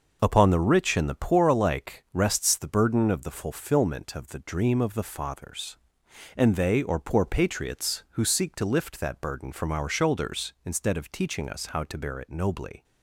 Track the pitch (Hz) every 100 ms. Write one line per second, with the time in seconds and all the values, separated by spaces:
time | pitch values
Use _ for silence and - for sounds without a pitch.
0 | _ _ 104 110 98 87 90 180 - -
1 | 73 69 - 175 165 123 101 67 - -
2 | _ 90 104 - - - 78 104 113 117
3 | 110 85 73 - 80 - - 147 101 67
4 | - - 64 73 - 82 120 123 117 110
5 | 101 - 71 - - - - - _ _
6 | _ - - - 120 90 90 123 131 80
7 | - 113 92 - 123 - 65 - - -
8 | _ - 113 - 185 - 101 143 - -
9 | 73 - 76 69 67 - 80 78 73 -
10 | 160 127 71 - - _ - 85 107 85
11 | 78 - 185 - 69 - - 80 76 80
12 | 71 65 65 78 95 87 57 - _ _